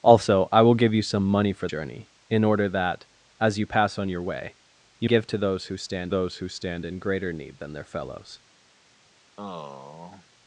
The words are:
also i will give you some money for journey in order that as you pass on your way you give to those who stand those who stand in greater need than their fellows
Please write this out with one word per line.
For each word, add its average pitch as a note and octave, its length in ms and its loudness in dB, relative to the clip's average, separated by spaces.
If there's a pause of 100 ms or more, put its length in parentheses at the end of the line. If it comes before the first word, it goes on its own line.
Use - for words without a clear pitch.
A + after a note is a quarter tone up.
also G#2+ 480 6
i A2 100 6
will A#2 140 8
give A2+ 180 4
you G#2+ 80 4
some G2+ 240 -2
money G2+ 280 2
for F#2 140 -6
journey D#2 460 -8 (200)
in A2 140 2
order G#2 260 2
that F2+ 360 -4 (340)
as G#2+ 200 2
you G#2 80 -2
pass G#2 320 0
on G2 100 -4
your F2 140 -6
way F2 320 -8 (440)
you A#2 100 -2
give A#2 240 4
to A2 100 -4
those G2 280 -2
who F#2+ 100 -8
stand F2+ 380 -6
those F#2 300 -2
who F#2 100 -10
stand F2 400 -8
in F2+ 140 -10
greater F#2+ 320 -4
need C#2 260 -12
than D2+ 160 -14
their C#2+ 120 -12
fellows - 540 -12 (2000)